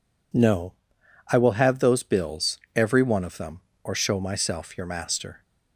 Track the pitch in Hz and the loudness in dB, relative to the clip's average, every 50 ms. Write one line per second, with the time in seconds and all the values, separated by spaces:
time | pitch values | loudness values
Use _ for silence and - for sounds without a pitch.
0 | _ _ _ _ _ _ - 131 117 110 104 87 85 92 _ _ _ _ _ _ | _ _ _ _ _ _ 2 4 4 4 4 0 -4 -12 _ _ _ _ _ _
1 | _ _ _ - _ - - 123 120 123 98 104 135 131 127 131 139 123 123 123 | _ _ _ -20 _ 0 2 4 4 4 4 4 2 2 2 2 2 2 2 2
2 | - _ - 95 85 76 73 90 - - - _ _ _ _ 117 113 104 - 131 | 0 _ -2 -2 -2 -4 -6 -4 -4 -6 -6 _ _ _ _ 0 0 4 4 2
3 | 131 127 113 95 92 85 - - 82 78 78 92 _ _ _ _ _ 95 95 - | 4 4 0 -2 -2 -6 -10 -10 -12 -12 -12 -16 _ _ _ _ _ -8 -6 -4
4 | - - 104 95 95 92 101 - - - 92 80 - - - - 90 87 87 85 | -2 -2 -2 -2 -2 -6 -4 -4 -4 -4 -6 -8 -10 -12 -12 -12 -10 -8 -8 -8
5 | 82 - - - - 95 - _ _ _ _ _ _ _ _ | -6 -6 -8 -8 -8 -12 -16 _ _ _ _ _ _ _ _